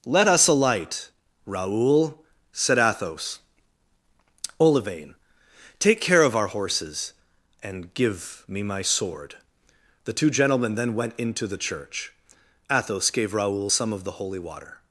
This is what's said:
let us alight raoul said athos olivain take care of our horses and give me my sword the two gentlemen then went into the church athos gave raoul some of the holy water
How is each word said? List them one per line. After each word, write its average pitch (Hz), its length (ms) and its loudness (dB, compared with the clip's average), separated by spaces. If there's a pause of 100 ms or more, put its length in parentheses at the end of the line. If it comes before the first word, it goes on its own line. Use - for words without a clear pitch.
let 180 220 4
us 175 200 6
alight 127 640 0 (360)
raoul 117 760 0 (280)
said - 280 2
athos 101 600 -2 (1200)
olivain 101 540 2 (640)
take 220 240 4
care 175 220 6
of 131 120 2
our 107 120 2
horses 92 680 -6 (480)
and 92 320 -12
give 107 540 -4
me 98 160 -6
my 98 180 -6
sword 80 540 -4 (720)
the 113 80 -6
two 151 180 2
gentlemen 127 420 2
then 117 220 -2
went 117 240 -4
into 117 260 -4
the 98 120 -8
church - 540 -10 (600)
athos 110 400 0
gave 107 220 -2
raoul 101 380 -2
some 110 240 -2
of 95 120 -8
the 95 80 -8
holy 95 260 -8
water 78 380 -14 (140)